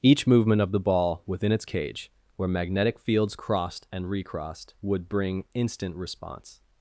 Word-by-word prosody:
Each 140 +2 +8
movement 115 -4 +7
of 100 -2 +1
the 105 - +2
ball 90 -3 +2
within 95 +3 0
its 110 -2 +2
cage, - - -5 0.3
where 95 - -2
magnetic 90 +5 +1
fields 110 -2 +1
crossed 90 -5 -3
and 90 -1 -6
recrossed, 95 -1 -7
would 95 -3 -2
bring 95 -2 -2
instant 110 -6 -3
response. 90 -1 -11
100 Hz, 160 wpm, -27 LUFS, 90-110 Hz, 0.3 s, Each